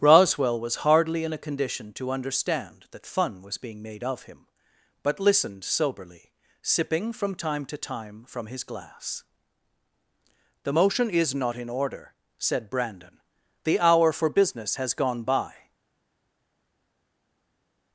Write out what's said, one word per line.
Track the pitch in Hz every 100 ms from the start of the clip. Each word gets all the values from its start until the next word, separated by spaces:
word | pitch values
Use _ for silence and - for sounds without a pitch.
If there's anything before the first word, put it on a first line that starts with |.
Roswell | 147 165 190 - 127 120
was | 120 -
hardly | 151 160 160 165
in | 160
a | 156
condition | 156 139 131 - 107
to | - 127
understand | 131 131 - - 156 101 95 -
that | 101
fun | - - 160 95
was | 98 -
being | 120 107
made | 107 104
of | 120 127
him, | - 80 _ _ _ _ _ _
but | 139 147
listened | 196 196 110 98
soberly, | - - 151 113 90 87 _ _ _ _
sipping | - - 156 160 220
from | 226 202
time | 185 160 147 139
to | 151
time | - 123 107 104
from | 120 127 107
his | 127
glass. | - 110 80 - - - _ _ _ _ _ _ _ _ _ _ _ _ _ _
"The | -
motion | 151 196 220 233
is | 175 151
not | 135 123
in | 117 120
order," | 123 139 95 73 _ _ _
said | - 139 104
Brandon. | 127 120 92 80 _ _ _ _ _
"The | 156 190
hour | 175 170 160
for | 151 156
business | 160 196 120 107
has | - 131
gone | - 131 120
by." | 113 131 95 - _ _ _ _ _ _ _ _ _ _ _ _ _ _ _ _ _ _ _ _ _ _ _